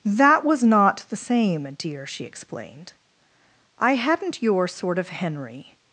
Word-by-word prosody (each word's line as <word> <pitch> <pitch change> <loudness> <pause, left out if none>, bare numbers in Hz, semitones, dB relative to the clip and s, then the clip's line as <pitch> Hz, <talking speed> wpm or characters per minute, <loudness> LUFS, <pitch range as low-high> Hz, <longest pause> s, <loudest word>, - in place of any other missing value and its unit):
"That 280 +9 +5
was 300 -3 +1
not 210 -4 +4
the - - -7
same, 205 - -2
dear," 145 -3 -9
she - - -10
explained. - - -16 0.9
"I 240 +4 +3
hadn't 320 +4 -2
your 190 -5 +1
sort 180 0 -5
of 185 0 -5
Henry. 145 -7 -10
200 Hz, 140 wpm, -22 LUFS, 170-245 Hz, 0.9 s, That